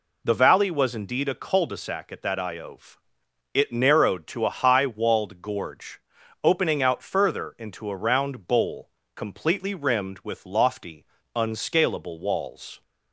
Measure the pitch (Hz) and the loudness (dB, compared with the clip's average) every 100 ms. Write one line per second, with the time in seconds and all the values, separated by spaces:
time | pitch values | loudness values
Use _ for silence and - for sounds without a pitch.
0 | _ _ 117 107 131 185 202 151 127 110 | _ _ -2 4 6 6 4 0 0 -2
1 | 101 123 139 - - 190 151 98 - 82 | -6 -4 -4 -6 0 0 0 -6 -8 -8
2 | - 95 101 95 90 85 78 71 - - | -8 -6 -4 -2 -4 -6 -12 -14 -20 -20
3 | _ _ _ _ _ 131 143 120 131 151 | _ _ _ _ _ 0 0 2 4 6
4 | 120 92 - 117 107 - 131 127 139 107 | 4 2 -6 -2 -2 2 4 4 2 0
5 | 117 110 101 90 107 101 85 67 - - | 2 2 0 -8 -6 -4 -4 -8 -16 -18
6 | _ _ - _ 160 180 175 151 131 127 | _ _ -20 _ 2 2 0 2 2 0
7 | - 190 196 107 80 - 110 - 107 98 | -2 0 0 0 -8 -8 -12 -8 -6 -2
8 | 110 127 143 123 87 123 95 71 - _ | 0 0 0 -6 0 2 2 -4 -14 _
9 | _ - 107 - 156 139 196 190 139 113 | _ -10 -8 -4 -2 -2 -4 -4 -2 -2
10 | 95 95 107 95 - 104 123 - 87 78 | -2 -8 -10 -10 -4 2 2 0 -16 -18
11 | _ _ _ 120 113 110 - 165 147 95 | _ _ _ -4 -2 -4 -2 0 0 -2
12 | 82 82 95 90 69 62 - - _ _ | -8 -6 -4 -4 -6 -14 -18 -18 _ _
13 | _ | _